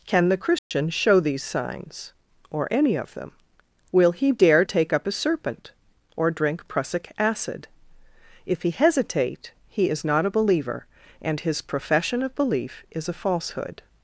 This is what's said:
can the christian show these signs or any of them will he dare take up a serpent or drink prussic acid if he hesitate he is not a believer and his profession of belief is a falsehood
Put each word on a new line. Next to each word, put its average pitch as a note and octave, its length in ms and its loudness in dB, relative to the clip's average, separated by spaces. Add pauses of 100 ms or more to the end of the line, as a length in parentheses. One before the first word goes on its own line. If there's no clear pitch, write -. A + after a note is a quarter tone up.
can F3+ 240 4
the F#3 80 2
christian E3 520 -2
show G3 300 4
these D3 240 -2
signs - 680 -8 (380)
or D3+ 220 -4
any C4 240 2
of - 180 -6
them - 180 -12 (600)
will F3 200 6
he C4+ 200 0
dare F3 340 6
take E3 280 0
up D3+ 160 -2
a G3+ 40 -4
serpent - 600 -4 (460)
or D#3+ 140 0
drink D#3 360 -2
prussic - 500 -4
acid - 500 -4 (800)
if - 180 -2
he E3+ 80 0
hesitate - 840 0 (160)
he G3 200 0
is D#3 160 -4
not D#3 200 2
a G3+ 60 -2
believer E3 540 0 (360)
and D#3 180 -4
his D#3+ 220 -4
profession E3 600 -2
of C4 120 -6
belief D3+ 560 -2
is D#3+ 160 -6
a F3 60 -4
falsehood - 680 -6 (220)